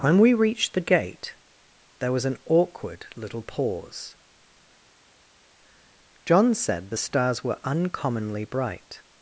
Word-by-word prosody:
When 150 +6 +5
we 230 +4 +8
reached 220 0 +2
the 185 - 0
gate, - - 0 0.6
there 125 - -2
was 130 0 -1
an 135 0 -3
awkward 170 +2 0
little 115 0 -10
pause. - - -6 2.1
John 210 +8 +5
said 95 - -3
the 110 - -6
stars 125 +2 0
were - - -3
uncommonly 130 -9 -3
bright. 130 +1 -6
135 Hz, 115 wpm, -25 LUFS, 115-180 Hz, 2.1 s, we